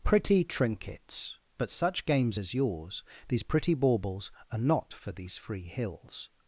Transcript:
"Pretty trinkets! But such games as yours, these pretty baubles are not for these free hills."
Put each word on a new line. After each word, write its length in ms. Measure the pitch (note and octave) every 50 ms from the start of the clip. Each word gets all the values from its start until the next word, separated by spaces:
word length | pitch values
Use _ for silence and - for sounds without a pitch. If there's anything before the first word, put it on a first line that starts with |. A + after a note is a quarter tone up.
| -
"Pretty 400 | - G#3+ G#3 - - G3+ F#3+ E3
trinkets! 920 | - - - C3 A#2 A2 - - - - - _ - - - - - - _ _ _ _
But 120 | - B2+ -
such 360 | - - E3+ F3+ F#3 - -
games 340 | - D3 C3+ B2+ A#2 G2+
as 180 | G#2 G2 F2+ A#2
yours, 480 | C3 C#3 A#2 F2+ D#2 D#2 F2+ - - - - - - - -
these 140 | C3 A2+
pretty 320 | - - - B2 - - E3
baubles 560 | C3 C#3 C3 A#2+ G#2+ F#2 G2+ F#2+ G2 - - - - - _
are 60 | - G#2+
not 360 | A#2 C#3 D#3+ A#2+ - _
for 200 | - - - G2+
these 260 | E2+ - F#2 F#2 -
free 240 | - - - A2 F#2+
hills." 680 | F2 F2 - B2+ A#2+ G2 D#2+ - - - - - - - _ _ _